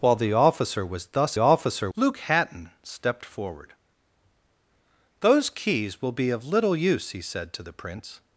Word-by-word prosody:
While 120 -1 +5
the 110 -2 -1
officer 150 -4 +3
was 90 -1 -8
thus 140 +10 -1
officer, 160 +2 +3
Luke 265 +3 +1
Hatton 120 - -1
stepped - - -5
forward. - - -11 1.5
"Those 260 +7 +5
keys 105 - -3
will 130 -1 -3
be 125 0 -1
of 120 0 -5
little 205 +4 +1
use," 180 +3 0
he 95 - -11
said, 85 0 -8
to - - -8
the - - -15
Prince. - - -13
130 Hz, 160 wpm, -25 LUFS, 105-175 Hz, 1.5 s, While